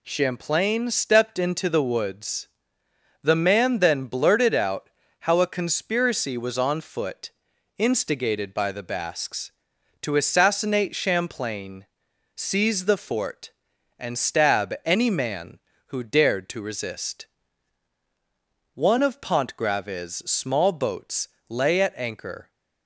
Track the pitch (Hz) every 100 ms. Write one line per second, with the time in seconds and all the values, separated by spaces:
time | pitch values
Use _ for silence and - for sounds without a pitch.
0 | - - 135 123 - 156 202 226 240 -
1 | - 220 220 - 180 180 180 156 131 117
2 | 101 98 - - - _ _ _ _ _
3 | _ _ 143 165 170 214 254 233 175 139
4 | 127 131 151 220 240 139 98 95 _ _
5 | _ _ - 175 180 - 170 - - 226
6 | 247 226 139 123 120 120 131 156 - -
7 | 98 - - _ _ _ _ - 226 254
8 | - 139 120 104 101 104 101 98 90 95
9 | 85 - - - - _ _ _ _ _
10 | - 147 - 180 190 - 214 208 202 -
11 | 196 175 175 - 120 104 98 95 98 _
12 | _ _ _ - - 196 220 196 185 202
13 | - 113 95 - - _ _ _ _ _
14 | 123 120 - 156 151 117 98 107 160 190
15 | 240 175 120 92 87 - _ _ _ 131
16 | 117 147 143 101 95 120 104 107 95 90
17 | - - - _ _ _ _ _ _ _
18 | _ _ _ _ _ _ _ - 160 240
19 | 277 - - 165 123 - 107 101 98 92
20 | 87 - - - 131 135 185 160 123 92
21 | - - - _ _ 117 143 180 190 -
22 | 120 110 98 90 - _ _ _